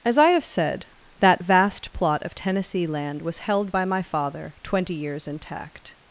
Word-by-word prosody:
As 235 Hz, +2 st, +1 dB
I 305 Hz, +2 st, +9 dB
have 345 Hz, -3 st, +3 dB
said, -, -, -2 dB, 0.3 s
that 185 Hz, -2 st, +6 dB
vast 190 Hz, +2 st, +3 dB
plot 155 Hz, -4 st, 0 dB
of 170 Hz, -, -9 dB
Tennessee 190 Hz, -2 st, -2 dB
land 145 Hz, -1 st, -5 dB
was 165 Hz, 0 st, -5 dB
held 200 Hz, -1 st, -1 dB
by 190 Hz, -1 st, +1 dB
my 190 Hz, 0 st, -1 dB
father 150 Hz, -3 st, -5 dB
twenty 185 Hz, -2 st, -2 dB
years 150 Hz, -1 st, -6 dB
intact. 150 Hz, +1 st, -11 dB
185 Hz, 175 wpm, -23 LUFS, 150-195 Hz, 0.3 s, I